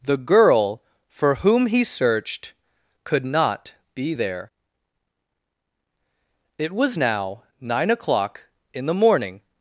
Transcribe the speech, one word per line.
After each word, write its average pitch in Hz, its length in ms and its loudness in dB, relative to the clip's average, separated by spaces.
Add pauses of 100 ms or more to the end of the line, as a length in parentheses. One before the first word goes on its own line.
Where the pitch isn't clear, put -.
The 139 140 0
girl 131 640 4 (280)
for 143 260 0
whom 233 320 2
he 240 160 0
searched - 680 -2 (500)
could 135 220 -2
not 131 480 -2 (200)
be 143 200 -6
there. 98 400 -6 (2000)
It 160 140 -4
was 240 260 0
now 107 480 -2 (160)
nine 127 300 -2
o'clock 127 580 -2 (260)
in 131 120 -8
the 160 80 -2
morning. 156 480 2 (200)